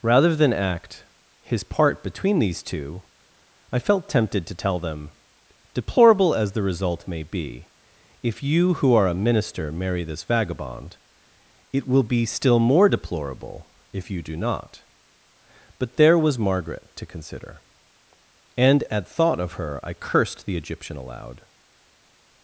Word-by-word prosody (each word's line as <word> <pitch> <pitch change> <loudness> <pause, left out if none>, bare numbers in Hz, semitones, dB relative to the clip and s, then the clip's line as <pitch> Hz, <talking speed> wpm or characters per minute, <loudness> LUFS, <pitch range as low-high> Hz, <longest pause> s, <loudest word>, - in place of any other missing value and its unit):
Rather 130 +9 +5
than 150 -5 +4
act 95 -5 -5 0.4
his - - -4
part - - +1
between 195 -2 -1
these 95 - -1
two 75 +6 -8 0.7
I 125 - 0
felt 195 +5 0
tempted 110 - 0
to - - -9
tell 95 -5 -2
them," 75 -3 -8 0.6
Deplorable 210 -8 +5
as 105 -3 -1
the 105 0 -3
result 90 -2 -3
may 85 -4 -6
be, 70 -5 -9 0.5
if 120 +3 -4
you 170 +6 +3
who 135 -6 +3
are 105 -5 +5
a 90 - -1
minister 105 -6 -1
marry 90 +1 -3
this 80 -1 -9
vagabond, 85 - -4 0.7
it 135 0 -2
will 130 +1 +4
be 120 0 0
still 120 +1 +2
more 145 - +6
deplorable 75 - -6 0.2
if 95 -2 -8
you 90 -4 -6
do 80 +1 -9
not." - - -6 0.9
But 125 -1 -6
there 155 +2 +8
was 155 -6 +1
Margaret 95 -6 -4
to - - -10
consider, 80 -1 -14 1.0
and 135 +3 +5
at 105 -4 -3
thought 165 - +1
of 90 0 -5
her 75 -5 -7
I - - -8
cursed - - -1
the 95 - -3
Egyptian 80 -1 -9
aloud. 65 -2 -14
100 Hz, 145 wpm, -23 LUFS, 85-130 Hz, 1.0 s, there